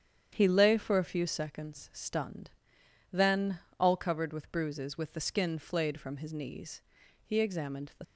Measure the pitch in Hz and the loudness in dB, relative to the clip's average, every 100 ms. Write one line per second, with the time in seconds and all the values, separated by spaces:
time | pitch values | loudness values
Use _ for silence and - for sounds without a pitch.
0 | _ _ _ - 190 185 208 220 - 196 | _ _ _ 2 4 8 6 6 2 0
1 | 175 175 175 - 151 - 151 147 - - | 2 -2 -2 -2 -6 -8 -12 -12 -18 -14
2 | - 160 135 - - _ _ _ _ _ | -4 -4 -4 -10 -16 _ _ _ _ _
3 | _ 180 196 196 196 180 _ _ 185 180 | _ 2 4 4 0 -4 _ _ 4 4
4 | 180 156 160 156 - 170 156 151 139 156 | 0 -2 -2 -4 -4 -2 -2 -4 -8 -6
5 | 156 165 - - 175 160 - 175 156 143 | -6 -6 -4 -2 -2 -4 -4 -2 -2 -4
6 | 135 139 156 156 127 - - - _ _ | -8 -8 -8 -8 -8 -10 -12 -16 _ _
7 | - _ _ 214 220 180 143 139 143 - | -20 _ _ 0 0 -2 -4 -6 -10 -12
8 | - | -18